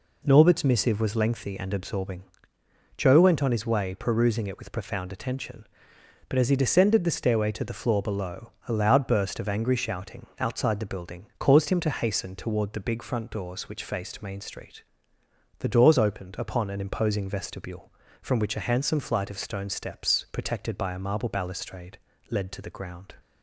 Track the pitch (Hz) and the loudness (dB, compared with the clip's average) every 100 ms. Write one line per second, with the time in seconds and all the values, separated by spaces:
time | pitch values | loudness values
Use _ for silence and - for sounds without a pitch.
0 | _ _ 143 135 160 170 139 120 123 107 | _ _ 6 8 8 6 4 2 2 2
1 | 107 110 110 117 104 95 95 98 - 101 | 0 2 0 0 -6 -6 -2 -4 -2 -4
2 | 95 92 - _ _ _ _ _ _ - | -4 -8 -12 _ _ _ _ _ _ 2
3 | 135 143 185 160 139 117 117 110 95 92 | 6 8 8 4 2 0 0 0 -2 -4
4 | - 113 120 110 101 92 - - - 101 | 0 2 2 2 -4 -8 -8 -8 -4 -6
5 | 92 95 - 131 - - - _ _ - | -6 -6 -6 -6 -8 -14 -20 _ _ -20
6 | - _ - 131 123 135 131 - 202 208 | -20 _ -2 0 2 2 4 6 6 4
7 | 170 - 127 113 107 104 107 107 123 104 | 2 0 2 2 0 -2 -6 -2 0 2
8 | 104 101 92 87 113 _ - 110 104 135 | 0 -4 -4 -8 -14 _ -4 0 4 4
9 | 127 110 95 - 104 104 113 127 - 92 | 4 0 0 -4 -4 -2 0 -2 -2 -6
10 | 98 101 - - 123 - 123 104 107 92 | -10 -16 -18 -6 -6 -2 -2 -2 -4 -6
11 | 87 90 - _ - 147 - 180 156 - | -8 -14 -16 _ 6 6 6 0 0 -2
12 | 117 - 92 95 117 107 104 95 101 117 | -2 -2 -6 -6 -2 -2 -2 -2 -4 -4
13 | - 120 113 107 90 92 - - - 98 | -4 -6 -4 -8 -8 -10 -10 -12 -6 -6
14 | 90 - 101 98 - - - - _ _ | -8 -10 -10 -8 -10 -14 -16 -20 _ _
15 | _ _ _ _ _ _ 123 120 131 151 | _ _ _ _ _ _ 0 6 6 6
16 | 107 - 92 104 113 123 101 101 98 - | 2 -2 -12 -10 -4 -2 -2 -4 -6 0
17 | 107 104 98 98 - - - 87 - _ | 0 0 -4 -6 -8 -10 -10 -12 -16 _
18 | _ _ - 123 104 107 107 123 - 151 | _ _ -4 -2 0 -4 -2 -2 0 -4
19 | - 104 98 101 - 101 98 - 92 - | -2 -2 -2 -8 -8 -8 -6 -8 -8 -8
20 | - - - - - 113 - 104 95 92 | -2 -2 -2 -6 -4 -4 -4 -4 -4 -2
21 | 95 104 117 104 90 90 - 92 90 - | -2 -2 -2 -4 -4 -8 -10 -12 -14 -18
22 | _ _ _ 107 92 - - - 90 90 | _ _ _ -4 -4 -8 -12 -10 -10 -10
23 | 95 - _ _ | -16 -20 _ _